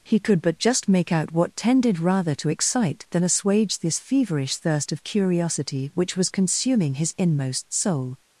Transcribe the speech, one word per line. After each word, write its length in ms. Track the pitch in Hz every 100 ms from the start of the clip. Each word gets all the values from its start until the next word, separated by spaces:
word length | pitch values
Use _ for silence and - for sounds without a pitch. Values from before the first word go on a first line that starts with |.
He 160 | - 220
could 220 | - 185
but 160 | 170 165
just 320 | - 262 -
make 220 | 190 170
out 200 | 165 151
what 240 | 160 175
tended 440 | - 220 262 240 165
rather 360 | 170 190 165
to 140 | 143 147
excite 560 | 160 - 254 190 - -
than 120 | 175
assuage 560 | 180 - 202 208 214 -
this 200 | 165 -
feverish 580 | - 269 240 151 135 -
thirst 340 | 170 151 -
of 120 | 156
curiosity 880 | - 214 190 175 170 - 143 135 139
which 240 | - 180 185
was 120 | 180
consuming 680 | - 185 - 254 254 151
his 180 | 135 160 -
inmost 540 | 180 143 131 131 -
soul. 460 | - 214 151 127 131 _ _